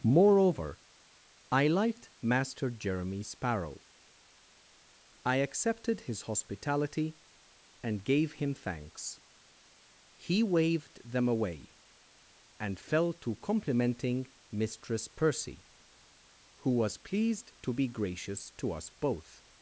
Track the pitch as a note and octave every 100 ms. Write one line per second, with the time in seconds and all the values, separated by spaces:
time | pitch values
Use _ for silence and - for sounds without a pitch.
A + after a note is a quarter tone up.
0 | A2 D3 G3+ G3 F#3+ D3 D2+ - - -
1 | - - - - - C3 D3 F3 A#3 A3
2 | - - A#2 B2+ C3+ - C3 A2+ G2+ F#2
3 | F#2 G2 G#2 - B2+ A2 D#2+ C2+ - -
4 | - - - - - - - - - -
5 | - - B2+ C3 C#3 - A3+ A3+ - A3
6 | - A2 - G#2+ - - D3 D3 D3 -
7 | D#3 - - - - - - - A#2+ G#2
8 | G2 C#3+ D#3 - C#3+ C3+ - E2 D2+ -
9 | - - - - - - - - - -
10 | - - - F#3 A3+ E3+ D#3+ E3 - -
11 | A#2+ B2+ B2 A2+ G2+ D#2 - - - -
12 | - - - - - - G#2+ F#2+ - D#3
13 | E3+ E3 A#2 G#2 - A3 F3 A#2+ A#2+ A#2+
14 | B2+ B2+ C3 - - G#2 A2 - - A2+
15 | - - D#3+ - - C#2 - - - -
16 | - - - - - - C#3 A#2+ G#2+ -
17 | - G3+ A3+ G#3+ - - - B2 C3 A2+
18 | G2 F2+ - G2 - - A#2+ D#2+ - -
19 | D3 E2+ - - - -